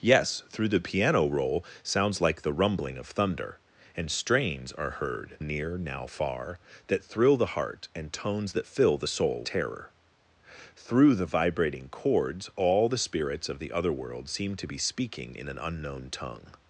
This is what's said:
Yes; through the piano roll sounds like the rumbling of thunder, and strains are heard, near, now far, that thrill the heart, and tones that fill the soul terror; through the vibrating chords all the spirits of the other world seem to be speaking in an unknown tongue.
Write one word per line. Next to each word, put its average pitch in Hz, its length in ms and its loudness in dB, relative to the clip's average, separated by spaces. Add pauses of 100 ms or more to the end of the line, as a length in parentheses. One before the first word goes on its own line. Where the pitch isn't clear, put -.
Yes; 104 460 6
through 110 200 0
the 98 100 4
piano 95 500 2
roll 71 340 0 (200)
sounds 101 360 0
like 80 220 2
the 76 120 0
rumbling 80 440 0
of 62 80 -12
thunder, 87 540 -2 (360)
and 82 140 -4
strains 76 640 -2
are 73 180 -6
heard, - 480 -6
near, 76 400 -4
now 67 300 -6
far, 69 500 -4 (300)
that 95 160 0
thrill 127 340 4
the 107 160 2
heart, - 400 -6
and 78 180 -8
tones 104 420 -4
that - 120 -2
fill 90 320 4
the 69 100 -4
soul 64 380 0
terror; - 480 -4 (840)
through 135 400 6
the 92 120 2
vibrating 80 640 0
chords 90 680 0
all 98 320 4
the 123 100 0
spirits 73 500 -4
of 71 120 -8
the 78 100 -8
other 87 220 0
world 64 360 -8
seem 98 280 -4
to 90 100 -8
be 69 120 -10
speaking 67 580 -6
in 71 120 -10
an 69 120 -8
unknown 73 500 -6
tongue. 53 420 -10 (180)